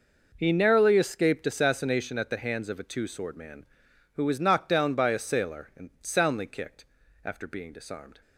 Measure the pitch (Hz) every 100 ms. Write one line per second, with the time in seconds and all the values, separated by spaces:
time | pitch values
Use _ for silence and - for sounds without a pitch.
0 | _ _ _ - 165 170 208 226 214 202
1 | 180 - 160 151 139 - 143 131 135 127
2 | 123 120 110 107 120 113 104 95 95 131
3 | 107 - 90 80 80 71 - _ _ _
4 | _ - 143 131 185 185 - 160 147 131
5 | 127 110 - 123 90 76 73 - 92 _
6 | - - 165 117 95 - 87 - _ _
7 | _ _ - - 87 98 82 73 - 85
8 | 69 - _